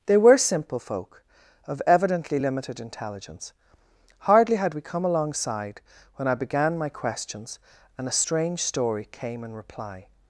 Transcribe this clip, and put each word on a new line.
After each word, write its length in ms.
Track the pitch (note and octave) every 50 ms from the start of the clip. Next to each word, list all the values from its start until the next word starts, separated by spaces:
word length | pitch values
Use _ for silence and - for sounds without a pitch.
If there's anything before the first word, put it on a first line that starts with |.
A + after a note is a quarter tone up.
| _
They 100 | - G3+
were 200 | G#3 G#3 A#3 B3+
simple 420 | - - - G3 D#3 D3+ - C3
folk, 460 | A#2+ - - A2 F#2 F2+ _ - - _ _ _ _ _ - _ _ _
of 140 | - C#3 C3+ -
evidently 540 | - F3 F3 G3 F#3+ F#3 E3+ D#3 - D3+
limited 420 | C#3+ C#3 C3+ C3 C3 B2+ - A#2+ -
intelligence. 720 | A2+ A2+ - - A#2 G#2+ G#2 G2 - - D#2+ - - - _ _ _ _ - _ _ _ _ _ _ _ _ _
Hardly 380 | - - G3+ A3+ A#3 A3+ A3+
had 180 | F#3+ G3 F3 D3+
we 60 | D3+
come 220 | - - - E3+ F#3
alongside, 760 | F3+ F3 D#3+ D3+ D3+ C#3+ - - C#3 A2 G#2+ G#2 G#2 G#2 - _ _ - - - - _
when 120 | - C3+
I 80 | C3 B2+
began 420 | A#2+ B2+ - - C#3+ D3 D#3+ E3+
my 120 | E3 D#3 C#3+
questions, 680 | - - - A#2+ G#2+ - - - - G#2 A2 - - - _ - - - - _ _
and 100 | - B2+
a 140 | B2+ - -
strange 420 | - - E3 D#3+ D#3+ E3+ F3 E3+
story 440 | - - - C#3+ B2 A#2 A2 G#2 G#2+
came 360 | _ - - - A#2 A#2+ A#2+
in 120 | A#2 A2+ A2
reply. 540 | G#2+ G#2 - - - A2 G#2 F#2+ F#2 F#2+ _ _ _ _